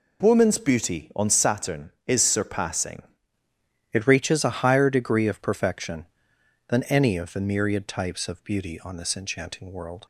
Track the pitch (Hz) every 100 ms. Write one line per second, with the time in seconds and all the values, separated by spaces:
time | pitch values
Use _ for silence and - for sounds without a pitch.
0 | _ _ 208 233 226 - - 120 - 85
1 | - - 107 - 127 104 - 76 78 _
2 | - 127 - 110 98 - 85 - - -
3 | - _ _ _ _ _ _ _ _ 113
4 | 107 135 - 160 131 - 127 135 139 131
5 | 120 110 110 95 - 101 95 - - 80
6 | 80 _ _ _ _ _ - 120 127 143
7 | 135 87 85 98 98 101 104 101 98 -
8 | 92 85 - 87 - 101 90 82 92 87
9 | 85 95 98 - 87 - 95 92 82 90